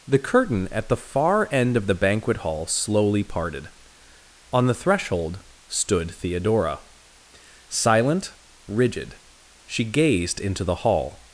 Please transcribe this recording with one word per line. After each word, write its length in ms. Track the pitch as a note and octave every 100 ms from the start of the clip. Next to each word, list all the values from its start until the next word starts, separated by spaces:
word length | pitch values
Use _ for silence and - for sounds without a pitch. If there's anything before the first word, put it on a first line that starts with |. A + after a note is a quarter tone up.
| -
The 120 | C3+
curtain 480 | - B3 A#3+ G#2 F#2
at 180 | A2 -
the 80 | B2
far 500 | - C3+ D#3+ G#3 G#3
end 260 | C3+ B2 A#2+
of 80 |
the 100 | G2
banquet 420 | F#2 G2 G#2+ A2+ A2
hall 280 | E2 D#2
slowly 560 | D#2+ - - G#2 G#2 G#2
parted. 480 | G2 - E2+ C#2+ D2 - - - - - - - -
On 140 | B2+
the 80 | B2
threshold 680 | A#2 F3 G3 - F2+ E2 F#2 - - -
stood 420 | - - F#2 E2
Theodora. 720 | - F2 F2 G2 A2 D#2+ C#2+ - - - - - - - - -
Silent, 640 | - A#2 A2+ B2+ F3 - - - -
rigid, 520 | - G#2 B2 - C2+ - - - - - -
she 180 | -
gazed 560 | A2+ C3+ D#3 G2 F2 -
into 240 | G2 F#2
the 180 | F#2 E2+
hall. 440 | A#2 F2+ C2+ - -